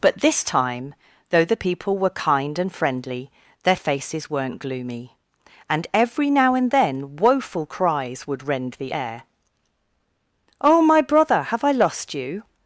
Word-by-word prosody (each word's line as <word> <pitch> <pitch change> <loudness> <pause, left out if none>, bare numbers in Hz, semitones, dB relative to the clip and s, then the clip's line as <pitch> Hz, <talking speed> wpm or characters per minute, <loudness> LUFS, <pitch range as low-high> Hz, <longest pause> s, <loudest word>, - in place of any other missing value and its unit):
But - - +3
this 305 +1 +3
time, 125 +3 -2 0.3
though 165 -1 +5
the 225 - +1
people 195 0 -3
were 190 -1 +1
kind 145 -1 -1
and 180 +1 -3
friendly, 130 -1 -4 0.3
their 185 +1 +4
faces 150 -1 -5
weren't 135 -3 -4
gloomy, 125 -3 -9 0.5
and 155 +2 -1
every 240 +7 +2
now 260 -2 +5
and 255 -1 +1
then 140 - 0
woeful 225 - +1
cries 145 -9 -3
would 135 -1 -7
rend 130 -4 -4
the 135 -1 -8
air. 115 +1 -6 1.4
'Oh! 320 +3 +6
my 315 0 +7
brother, 305 0 +3
have 230 +4 -4
I 285 - +4
lost 215 - 0
you?' 140 - -7
160 Hz, 150 wpm, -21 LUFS, -, 1.4 s, my